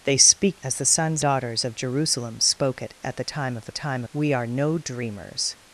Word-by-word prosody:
"They 140 Hz, -1 st, +1 dB
speak 195 Hz, +7 st, +7 dB
as 130 Hz, -2 st, -2 dB
the 140 Hz, -, -5 dB
sons 160 Hz, +2 st, +3 dB
daughters 130 Hz, -6 st, -1 dB
of 125 Hz, -3 st, -6 dB
Jerusalem 130 Hz, -1 st, -2 dB
spoke 135 Hz, -2 st, +2 dB
it -, -, -11 dB
at 130 Hz, -, -7 dB
the 130 Hz, -, -6 dB
time 130 Hz, -4 st, -6 dB
of 110 Hz, -, -14 dB
the -, -, -14 dB
time. 130 Hz, -5 st, -6 dB
We 150 Hz, -1 st, -1 dB
are 120 Hz, -3 st, -2 dB
no 145 Hz, +7 st, -2 dB
dreamers. 120 Hz, -, -6 dB
130 Hz, 210 wpm, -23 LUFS, 120-150 Hz, -, speak